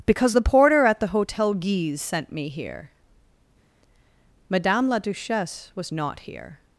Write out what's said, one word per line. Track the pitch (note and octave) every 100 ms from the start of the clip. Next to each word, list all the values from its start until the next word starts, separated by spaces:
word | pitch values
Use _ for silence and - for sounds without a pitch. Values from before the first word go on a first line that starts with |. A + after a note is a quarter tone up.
"Because | - G#3+ B3+
the | A#3
porter | A3+ C4 C#4+ D4+
at | B3 G#3+
the | G3+
Hotel | G#3 G3+ - G#3
Guise | G3+ F#3 F#3+ D#3+ D3
sent | - E3+ C#3
me | D#3+ D3
here." | C#3+ G2 C2 D3 _ _ _ _ _ _ _ _ _ _ _ _ _ _ _ _
"Madame | F#3 F#3 G#3+ C4
la | A3+
Duchesse | G3+ G3 - A3+ F3 - -
was | - E3+
not | D#3+ D3 -
here." | - - - C#3+ _